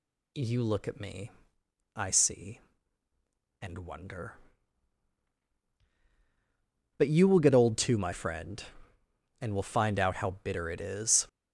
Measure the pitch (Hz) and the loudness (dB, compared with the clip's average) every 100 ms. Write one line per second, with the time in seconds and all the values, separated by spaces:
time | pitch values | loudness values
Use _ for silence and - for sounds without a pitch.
0 | _ _ _ - 113 120 117 104 - - | _ _ _ -6 -2 0 0 -2 -4 -10
1 | 98 95 - - _ _ _ _ _ 110 | -12 -12 -14 -18 _ _ _ _ _ -10
2 | 95 - - - 95 117 _ _ _ _ | 0 2 0 -2 -14 -16 _ _ _ _
3 | _ _ _ _ _ _ 98 90 85 76 | _ _ _ _ _ _ -14 -12 -12 -14
4 | 95 92 - - - _ _ _ _ _ | -14 -12 -14 -16 -20 _ _ _ _ _
5 | _ _ _ _ _ _ _ _ _ _ | _ _ _ _ _ _ _ _ _ _
6 | _ _ _ _ _ _ _ _ _ _ | _ _ _ _ _ _ _ _ _ _
7 | 147 151 190 190 147 127 117 110 - 113 | 2 6 6 8 8 8 6 2 0 0
8 | 87 - 90 82 90 104 - - - _ | 0 -4 -6 -8 -10 -12 -14 -20 -20 _
9 | _ _ _ _ 120 98 - 120 107 101 | _ _ _ _ -6 -4 -2 0 0 2
10 | 92 92 101 92 98 92 82 87 95 101 | -2 -2 -6 -6 -6 -6 -6 -8 -8 -6
11 | 113 - - _ _ | 0 0 0 _ _